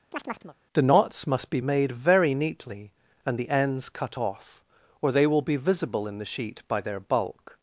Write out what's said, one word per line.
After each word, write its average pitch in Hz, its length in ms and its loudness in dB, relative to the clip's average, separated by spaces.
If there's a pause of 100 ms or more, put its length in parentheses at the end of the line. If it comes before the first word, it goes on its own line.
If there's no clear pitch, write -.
(720)
The 143 100 4
knots 151 420 4
must 131 240 -2
be 131 120 -2
made 139 320 0
very 151 420 4
neatly, 117 580 -6 (320)
and 123 140 -2
the 120 120 -4
ends 135 400 0
cut - 300 -8
off, 104 460 -8 (400)
or 139 100 2
they 143 140 6
will 151 160 2
be 147 160 -2
visible 127 500 -2
in 101 100 -8
the 104 60 -6
sheet - 460 -8
by 110 100 0
their 101 200 -6
bulk. 101 520 -4 (100)